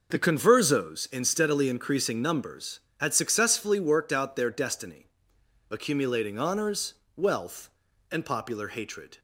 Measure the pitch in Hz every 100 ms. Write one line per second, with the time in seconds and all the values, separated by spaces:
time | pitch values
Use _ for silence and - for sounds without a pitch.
0 | _ - 180 151 160 247 165 127 82 82
1 | - 127 123 - 156 143 139 123 - 139
2 | - 113 143 160 90 67 - - _ _
3 | 151 - 165 - 226 - 208 202 156 151
4 | 151 139 135 135 120 117 123 - 98 69
5 | _ _ _ _ _ _ _ 107 - 143
6 | 135 120 104 104 156 202 214 202 - -
7 | _ - 190 127 87 - - _ _ _
8 | _ 160 - 120 110 107 101 - 104 -
9 | 76 -